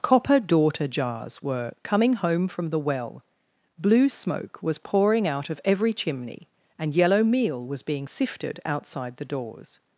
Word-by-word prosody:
Copper 260 +2 +5
daughter 155 - +2
jars 120 -4 -4
were 125 -4 -4
coming 225 +5 +3
home 175 -5 +1
from 175 -2 -5
the 160 0 0
well, 140 -5 -4 0.5
blue 225 +10 +5
smoke 185 -7 -6
was 160 -1 -1
pouring 205 +1 +2
out 140 -1 -3
of 155 -3 -6
every 200 +4 +2
chimney, 155 - -6 0.3
and 155 -1 -4
yellow 180 +4 +5
meal 225 - +1
was 135 0 -7
being 140 -2 -4
sifted 255 - -4
outside 130 -4 -5
the 145 - -8
doors. 130 -7 -9
160 Hz, 155 wpm, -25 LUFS, 140-205 Hz, 0.5 s, Copper